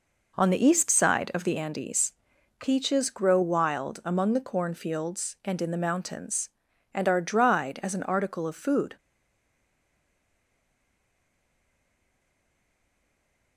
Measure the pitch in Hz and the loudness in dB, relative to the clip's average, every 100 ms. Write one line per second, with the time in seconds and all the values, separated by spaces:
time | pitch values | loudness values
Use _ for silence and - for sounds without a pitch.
0 | _ _ _ - 185 185 269 339 - - | _ _ _ 0 2 4 4 4 2 4
1 | 165 85 - 175 180 170 156 151 123 - | 4 2 -2 -4 -2 -4 -6 -8 -6 -4
2 | - _ _ _ _ _ - 262 262 277 | -4 _ _ _ _ _ 0 0 2 0
3 | 262 - 190 185 170 170 160 143 139 - | -2 0 4 4 4 2 2 0 -6 -6
4 | 170 180 196 247 262 180 170 170 165 156 | -2 0 2 0 -2 -4 -4 -4 -4 -4
5 | 160 190 - - - 180 170 170 175 180 | -4 -6 -10 -8 -6 -4 -2 -2 -2 -2
6 | - - - - - _ _ _ _ 196 | -6 -10 -6 -6 -6 _ _ _ _ -2
7 | 190 180 170 214 247 180 135 - 190 185 | 2 2 2 4 4 4 0 -6 -6 -4
8 | - 190 196 - 160 - - 277 - - | -2 -2 -2 -4 -6 -4 0 0 0 -8
9 | _ _ _ _ _ _ _ _ _ _ | _ _ _ _ _ _ _ _ _ _
10 | _ _ _ _ _ _ _ _ _ _ | _ _ _ _ _ _ _ _ _ _
11 | _ _ _ _ _ _ _ _ _ _ | _ _ _ _ _ _ _ _ _ _
12 | _ _ _ _ _ _ _ _ _ _ | _ _ _ _ _ _ _ _ _ _
13 | _ _ _ _ _ | _ _ _ _ _